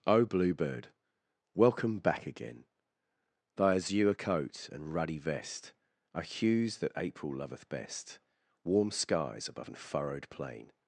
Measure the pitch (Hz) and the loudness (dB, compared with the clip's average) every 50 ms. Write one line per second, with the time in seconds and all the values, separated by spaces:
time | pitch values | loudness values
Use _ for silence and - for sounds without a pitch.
0 | _ - 104 117 120 110 - 92 90 90 85 - 82 69 64 60 - - _ _ | _ 6 6 6 6 4 4 4 4 4 2 2 -2 -2 -2 -8 -12 -16 _ _
1 | _ _ _ _ _ _ _ _ _ _ _ 87 113 123 120 - - 117 110 98 | _ _ _ _ _ _ _ _ _ _ _ 6 6 6 6 4 -2 -2 -2 0
2 | - 87 76 - - 73 - - - 58 60 58 - _ _ _ _ _ _ _ | 0 0 0 0 -6 -10 -10 -10 -12 -12 -12 -16 -20 _ _ _ _ _ _ _
3 | _ _ _ _ _ _ _ _ _ _ _ - 98 98 92 95 90 95 98 101 | _ _ _ _ _ _ _ _ _ _ _ 4 4 6 6 4 2 2 2 4
4 | 104 101 101 - - 104 92 80 69 - - - - - - 71 76 78 80 85 | 4 4 4 2 0 0 0 0 0 -4 -8 -14 -14 -12 -12 -10 -8 -4 -2 -2
5 | 82 80 80 76 71 80 73 67 - - - - - - _ _ _ _ _ _ | 0 0 -4 -4 -2 -2 -4 -4 -6 -10 -12 -12 -14 -18 _ _ _ _ _ _
6 | _ _ - 85 87 - - - 110 110 113 113 117 110 - - - - - - | _ _ -8 -8 -8 -8 -4 0 2 4 4 4 2 0 -2 -4 -4 -4 -4 -4
7 | 90 87 - - - 76 67 67 71 64 64 - - _ 73 67 57 - - - | -6 -6 -6 -6 -8 -6 -6 -6 -6 -8 -10 -14 -10 _ -8 -8 -8 -10 -12 -14
8 | - - - - _ _ _ _ _ _ _ _ _ 85 92 104 104 104 - - | -12 -14 -20 -20 _ _ _ _ _ _ _ _ _ 2 2 4 2 2 0 -4
9 | - - 98 82 76 62 55 53 - - - 57 - - - - - - - 73 | -2 0 0 0 0 -2 -6 -10 -12 -12 -10 -12 -12 -12 -14 -16 -10 -4 -4 -2
10 | 71 71 69 71 - _ - - 73 65 60 55 57 57 _ _ _ | -2 -2 -6 -8 -10 _ -10 -10 -10 -10 -10 -14 -16 -18 _ _ _